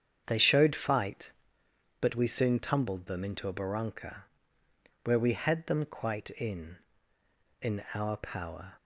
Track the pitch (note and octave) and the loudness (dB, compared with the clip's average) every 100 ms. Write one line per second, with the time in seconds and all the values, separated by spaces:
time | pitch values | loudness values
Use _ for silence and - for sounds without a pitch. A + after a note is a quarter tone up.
0 | _ _ - A2 - C#3+ D3+ - - C3+ | _ _ -4 4 6 8 6 4 2 2
1 | G2+ - - _ _ _ _ _ _ _ | 2 -6 -18 _ _ _ _ _ _ _
2 | B2+ A#2+ A#2 - B2+ B2 - C#3+ A#2 F#2+ | -2 2 0 4 4 2 2 0 0 -2
3 | F#2 F2+ G2 G2 G2+ F#2 F#2+ G#2+ A2+ - | -4 -4 -4 -4 -4 -4 -4 -2 -4 -6
4 | E2 F2+ - _ _ _ _ _ _ _ | -12 -14 -20 _ _ _ _ _ _ _
5 | - A#2+ A#2+ A2 - E3 - D3+ D3 - | 0 4 4 2 0 0 0 -2 -2 -4
6 | A2+ G#2+ - - A2+ F#2 E2 F2+ _ _ | -4 -4 -8 -6 -6 -4 -8 -14 _ _
7 | _ _ _ _ _ _ A#2+ G2+ - G#2+ | _ _ _ _ _ _ -4 -4 -4 -4
8 | G#2+ G#2+ - G2 E2+ E2 F#2 - | -2 -4 -6 -6 -6 -8 -14 -16